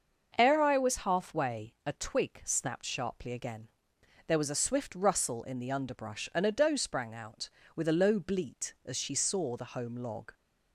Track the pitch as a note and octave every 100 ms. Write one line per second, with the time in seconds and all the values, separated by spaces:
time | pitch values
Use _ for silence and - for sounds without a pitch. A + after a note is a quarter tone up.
0 | _ _ _ - B3 D#4 D4 C4+ B3+ -
1 | G#3 F#3 - D#3 C3 A2+ A2 _ D3 -
2 | - C4 F#3 - - - C3+ A2 - -
3 | A#2+ - B2 A#2+ B2+ A2 A2 _ _ _
4 | _ - - D#3+ C#3+ D3 - C#4 - F3+
5 | G3 F3+ - A#2 - B2+ B2 C#3 B2+ A#2
6 | A2 G#2+ - E3+ G#3 G#3+ D4+ C#4+ - C#3+
7 | A#2 A2+ A2 - - _ - - D#3+ D#3+
8 | G3 G#3+ D#3 F#3+ C3 - - - - C3
9 | - C3+ - G3 C#3+ A#2+ A#2+ C3 A#2+ A#2+
10 | A#2+ G#2+ A2+ _ _ _ _